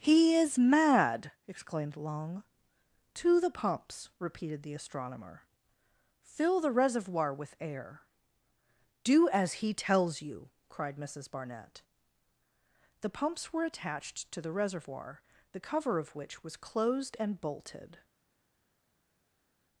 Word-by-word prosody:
"He 325 +2 +8
is 320 -5 +4
mad!" 270 +2 +6
exclaimed 155 -5 -7
Long. 155 +6 -7 0.7
"To 345 0 +5
the 360 - +2
pumps!" - - -5
repeated 160 -4 -8
the 150 -1 -10
astronomer; 130 -4 -11 0.8
"fill 345 +3 +1
the 295 -3 +1
reservoir 200 - +1
with 145 +1 -12
air!" 145 -5 -10 1.0
"Do 305 +9 +7
as 190 -3 +1
he 215 -1 -1
tells 180 -6 +2
you!" 150 -1 -13 0.2
cried 145 -2 -7
Missus 145 -1 -10
Barnett. 125 -6 -12 1.2
The 215 - -3
pumps 305 - -4
were 330 0 -1
attached 330 +1 -7
to 175 - -8
the 165 -1 -7
reservoir, 185 -9 -5 0.3
the 190 - -10
cover 275 - -1
of 155 -1 -6
which 145 +2 -12
was 160 0 -11
closed 250 +4 -2
and 205 -4 -3
bolted. 150 -3 -10
190 Hz, 120 wpm, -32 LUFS, -, 1.2 s, He